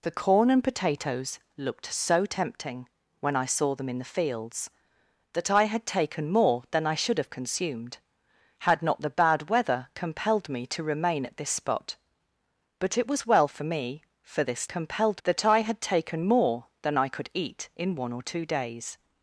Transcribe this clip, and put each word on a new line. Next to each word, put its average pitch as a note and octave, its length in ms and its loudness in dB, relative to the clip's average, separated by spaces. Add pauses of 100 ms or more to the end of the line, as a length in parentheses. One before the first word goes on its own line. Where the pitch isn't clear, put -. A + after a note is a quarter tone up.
The E3 100 -4
corn G#3 380 4
and C4 140 4
potatoes C#3+ 720 -2 (200)
looked - 360 -6
so F3 320 2
tempting, B2+ 640 -6 (300)
when C#3+ 160 0
I C3 100 2
saw C#3 300 0
them C3+ 120 -4
in B2 120 -4
the - 140 -10
fields, A#2 580 -4 (640)
that F3 180 -2
I G#3 140 6
had A3 200 -4
taken D#3 460 -2
more E3 400 4
than D#3+ 160 0
I D#3 80 0
should F#3+ 240 0
have C#3 100 -4
consumed, B2 720 -6 (600)
had D#3+ 200 2
not D#3+ 200 0
the D3 100 -2
bad D#3+ 380 2
weather C3+ 440 0
compelled F3+ 560 -2
me B2 180 -4
to - 160 -6
remain D#3 400 0
at - 140 -10
this - 140 -6
spot; - 460 -4 (800)
but F#3 180 0
it A#3 100 0
was C#4 200 -4
well F3+ 200 6
for - 160 -10
me, D3 400 -4 (200)
for - 200 -2
this B2+ 240 -4
compelled, G3 580 -2
that - 200 0
I A3 160 6
had A3 220 -4
taken E3 420 -2
more F3 440 2 (120)
than D3 160 -2
I C3+ 140 2
could - 240 -8
eat - 420 -6
in F3+ 200 -2
one B2 180 -4
or B2 80 -8
two E3+ 240 -6
days. A#2+ 500 -6 (280)